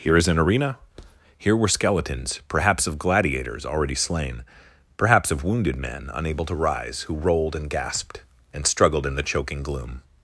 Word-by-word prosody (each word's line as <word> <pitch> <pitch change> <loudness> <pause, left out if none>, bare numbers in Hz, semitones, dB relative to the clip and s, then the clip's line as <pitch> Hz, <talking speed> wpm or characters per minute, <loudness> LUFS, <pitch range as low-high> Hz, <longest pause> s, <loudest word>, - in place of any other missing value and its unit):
Here 80 +1 +5
is 85 +2 +5
an 85 -2 +3
arena. 130 - +2 0.6
Here 105 - +2
were 110 -1 +3
skeletons; 60 -8 0
perhaps - - +3
of 75 - -5
gladiators 65 -3 0
already 75 -3 -2
slain; 65 -3 -2 0.5
perhaps - - +5
of - - -3
wounded 100 - 0
men, 65 +1 -8
unable 80 +1 -4
to - - -5
rise, - - -2
who 80 - -6
rolled 80 +1 +1
and 75 -2 -6
gasped, - - -4 0.3
and - - -7
struggled 75 - +4
in 70 -1 -3
the 75 - 0
choking 75 -1 -3
gloom. 65 -3 -8
75 Hz, 170 wpm, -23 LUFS, 65-85 Hz, 0.6 s, Here